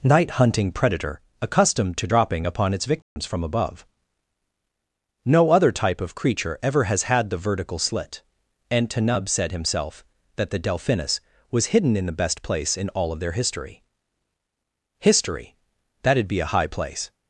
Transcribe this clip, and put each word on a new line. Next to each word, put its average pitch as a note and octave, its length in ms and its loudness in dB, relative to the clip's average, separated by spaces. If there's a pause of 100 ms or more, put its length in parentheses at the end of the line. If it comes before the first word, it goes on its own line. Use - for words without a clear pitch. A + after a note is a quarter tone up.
"Night D3+ 280 4
hunting A2 400 4
predator D#2+ 500 -2 (220)
accustomed A2 540 2
to - 100 -4
dropping F2+ 420 2
upon F#2+ 260 0
its F#2+ 140 -4
victims D3 400 -6
from F2 180 -4
above. E2 440 -4 (1400)
No D#3+ 280 6
other E3+ 200 6
type F#2 300 0
of F2+ 120 -6
creature - 480 -2
ever C3+ 220 0
has F#2+ 200 -2
had A#2+ 260 2
the F#2 80 -4
vertical F2+ 400 -4
slit. - 440 -6 (480)
And A#2 200 0
Tanub A2 400 0
said F2 220 -2
himself E2 520 -6 (320)
that G#2 140 -4
the G2 100 -4
Delphinus F2 600 -2 (300)
was A#2+ 160 0
hidden D#3+ 300 2
in F#2 100 -2
the F2 60 -4
best E2 300 -2
place D#2 340 -4
in F#2+ 140 -6
all F2 220 -2
of E2 80 -6
their E2+ 120 -4
history. D#2+ 520 -6 (1160)
History? - 560 0 (460)
That'd B2 260 2
be F#2 120 0
a D#2+ 60 -2
high E2+ 200 0
place. D2+ 440 -8 (200)